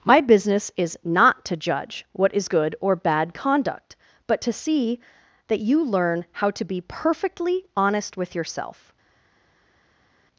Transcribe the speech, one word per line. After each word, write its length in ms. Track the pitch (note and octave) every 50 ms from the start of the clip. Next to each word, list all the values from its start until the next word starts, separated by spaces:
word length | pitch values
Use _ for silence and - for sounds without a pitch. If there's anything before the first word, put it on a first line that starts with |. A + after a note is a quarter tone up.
| _
My 160 | - B3+ D#4
business 520 | C#4+ A#3+ A3+ G3 - G#3+ G3 G#3 - - _
is 200 | - F3 E3 - - _
not 420 | E3+ E3 F3+ A3 C4 - - _
to 120 | - F#3
judge 500 | D#3+ - F3 C#3+ C#3 - - - - - _
what 220 | _ - F#3+ F#3+ -
is 140 | G3+ F#3+
good 300 | - G3 D#3+ D3+ D#3 - -
or 160 | - G3 F#3+
bad 380 | E3+ - E3+ D3+ D#3 D#3+ E3+ -
conduct, 640 | - - C4+ C#4 D4 B3 - - - _ _ - _ _ _ _ _ _
but 140 | - A3+ -
to 120 | - A#3+ A3
see 460 | - - D#4 D#4 D4 A#3+ A3 A#3+ A#3+ _ - _ _ _ _ _ _ _ -
that 100 | A3 -
you 240 | A3 G#3+ C#4 D#4+ E4+
learn 420 | B3+ G3 F#3 F3 E3+ E3+ F3 F3 _ _
how 180 | - G#3 G3+
to 140 | G3 - G3
be 180 | E3 F#3+ F3+ -
perfectly 800 | - - - - D#4+ D#4+ - - F4+ _ - F4 F4 F4+ F#4 F#4+ _ _
honest 400 | G3+ G3 G3+ G#3 G#3 G3+ - -
with 180 | F#3+ F3+ - -
yourself. 560 | F3 D#3+ - - - - - - _ _ _ _ _ _ _ _ _ _ _ _ _ _ _ _ _ _ _ _ _ _ _ _ _ _ _ _ _ _ _ _